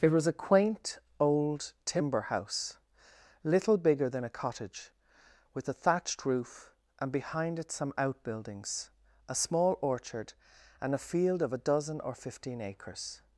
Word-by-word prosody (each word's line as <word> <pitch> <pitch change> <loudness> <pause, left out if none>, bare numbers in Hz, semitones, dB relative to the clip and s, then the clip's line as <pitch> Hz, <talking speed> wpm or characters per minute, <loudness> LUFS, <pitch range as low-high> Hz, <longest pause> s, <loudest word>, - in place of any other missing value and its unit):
It 160 - +8
was 160 0 +5
a 170 - +4
quaint, 200 +4 +4 0.2
old, 150 0 +3
timber 145 -9 +2
house, - - -2 0.6
little 190 +7 +5
bigger 150 -7 +4
than 130 -1 -4
a 120 - -6
cottage, - - -7 0.6
with 135 +1 -6
a - - 0
thatched 170 +2 +1
roof, 125 -2 -2 0.3
and 135 0 -3
behind 160 +4 -2
it 165 - -8
some 145 -2 -3
outbuildings, 115 -6 -3 0.4
a 130 - -4
small 175 +6 +4
orchard, 125 -5 -3 0.5
and 135 +1 0
a - - -2
field 180 +4 +1
of 130 - 0
a - - 0
dozen 150 +4 +1
or 130 -3 -6
fifteen 125 -1 -9
acres. 100 -1 -9
145 Hz, 150 wpm, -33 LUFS, 130-165 Hz, 0.6 s, It